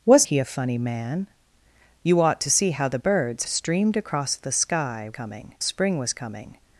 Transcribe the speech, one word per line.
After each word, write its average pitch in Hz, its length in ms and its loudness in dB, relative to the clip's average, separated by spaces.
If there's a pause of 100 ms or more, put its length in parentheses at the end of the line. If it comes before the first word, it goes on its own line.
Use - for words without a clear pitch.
Was 277 220 8
he 147 120 0
a 131 80 0
funny 127 320 -4
man? 120 480 -4 (760)
You 170 200 4
ought 160 200 2
to 143 80 -6
see 196 200 2
how 139 180 -2
the 131 100 -2
birds 127 520 0
streamed 202 480 0
across 147 400 -2
the - 160 -8
sky 120 580 -2
coming 107 500 -12
Spring 190 380 0
was 123 140 -4
coming. 107 440 -12 (240)